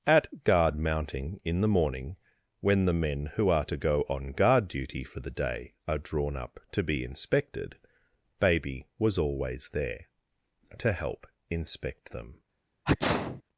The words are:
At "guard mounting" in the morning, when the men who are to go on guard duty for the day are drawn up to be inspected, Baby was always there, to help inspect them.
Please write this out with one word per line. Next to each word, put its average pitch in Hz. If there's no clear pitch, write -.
At 156
"guard 82
mounting" 78
in 85
the 107
morning, 78
when 98
the 87
men 73
who 104
are 78
to 78
go 73
on 67
guard 110
duty 67
for -
the -
day 62
are 78
drawn 73
up 62
to 104
be 76
inspected, 64
Baby 73
was 107
always 67
there, 64
to 110
help 78
inspect -
them. 58